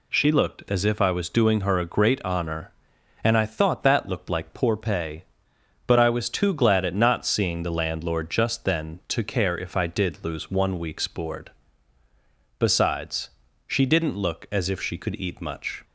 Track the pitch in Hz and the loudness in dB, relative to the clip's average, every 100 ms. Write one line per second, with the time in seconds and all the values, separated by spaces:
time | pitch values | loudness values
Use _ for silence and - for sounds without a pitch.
0 | _ - 147 151 87 - - 101 104 104 | _ 0 2 2 0 -4 -4 0 0 2
1 | 95 90 87 117 110 110 95 92 87 - | 2 2 0 4 4 4 2 0 0 2
2 | 107 131 92 90 82 78 80 _ _ _ | 2 2 -2 -2 -2 -6 -8 _ _ _
3 | _ _ 113 113 107 - 196 127 135 139 | _ _ 2 2 0 0 0 2 4 2
4 | 95 92 - 85 - - 120 107 113 95 | 0 -8 -2 -4 -4 -2 0 0 -2 -2
5 | 80 80 - _ _ _ _ _ - 120 | -2 -8 -16 _ _ _ _ _ 2 4
6 | 120 120 113 - 202 156 117 95 90 92 | 6 2 -4 -2 0 4 4 4 0 2
7 | 120 107 - - 92 85 82 82 80 80 | 2 2 -2 -2 0 -2 -2 -2 -2 -2
8 | 82 82 80 - 113 - - 82 78 80 | -2 -2 -2 0 -2 -2 -2 -2 -4 -12
9 | - - 107 123 98 85 92 95 87 92 | -6 -6 -2 0 0 -2 -4 -2 -2 0
10 | 95 - 85 80 - 95 95 90 82 - | -2 -2 -6 -6 -4 0 0 -2 -6 -6
11 | - - 80 69 80 _ _ _ _ _ | -8 -6 -8 -8 -14 _ _ _ _ _
12 | _ _ _ _ _ _ 110 - 92 71 | _ _ _ _ _ _ 0 2 0 0
13 | 78 - - _ _ _ _ - 131 160 | -6 -10 -10 _ _ _ _ -2 2 2
14 | 160 98 92 - - 101 90 95 - 90 | 0 -2 -2 -4 -4 -2 -2 -4 -6 -6
15 | - 92 90 - 80 71 - - - | -6 -6 -8 -6 -10 -8 -10 -12 -14